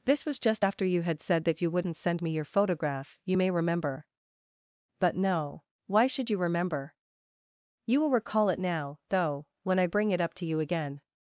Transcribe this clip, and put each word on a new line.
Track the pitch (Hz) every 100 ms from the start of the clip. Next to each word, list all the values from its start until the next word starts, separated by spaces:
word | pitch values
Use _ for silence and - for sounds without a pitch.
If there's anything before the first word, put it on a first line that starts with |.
This | - 285
was | - 285
just | 226 220
after | 196 -
you | 185 180
had | 170 156
said | - 170
that | 165 160
you | 170
wouldn't | 175 175 165
send | 180 170
me | 170
your | 156
photograph, | 147 196 202 165 147 139 139 -
you | - 185
may | 185
remember. | 175 170 170 160 135 - _ _ _ _ _ _ _ _ _
But | 180 -
no, | 190 175 143 156 _ _ -
why | 202 254
should | - 233
you | 202
remember? | 175 170 180 151 139 _ _ _ _ _ _ _ _ _ -
You | 269
will | 311
recall | 247 - 214 208
it | 175
now, | 180 165 143 151 _
though, | 185 165 143 151 _
when | 190 185
I | 180
bring | 202 214
it | 175
up | 170 -
to | 165
you | 160
again. | 151 170 143 143 _ _